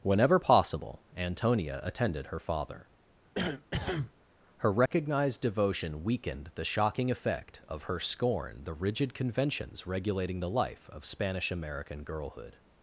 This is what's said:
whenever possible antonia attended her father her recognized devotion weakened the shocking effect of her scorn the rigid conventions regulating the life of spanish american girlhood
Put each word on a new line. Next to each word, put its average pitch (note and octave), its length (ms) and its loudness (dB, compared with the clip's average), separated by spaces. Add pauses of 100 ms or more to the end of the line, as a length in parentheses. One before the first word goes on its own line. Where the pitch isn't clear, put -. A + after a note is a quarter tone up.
whenever C3 360 6
possible - 640 4 (140)
antonia F2+ 640 0
attended F2 440 -2
her E2 120 -6
father - 500 -4 (1800)
her G#2+ 80 4
recognized C#3+ 720 2
devotion G2 600 0
weakened D#2+ 520 -2
the E2 100 -4
shocking G#2+ 460 2
effect G2 580 -4
of D#2 140 -6
her F2+ 180 -4
scorn C#2 640 -2
the D#2+ 80 -6
rigid G#2 400 0
conventions - 760 -2
regulating F#2 540 0
the F2 80 -2
life A#2 400 -2
of - 160 -14
spanish F#2+ 460 -2
american D2+ 540 -6
girlhood C#2 520 -8 (260)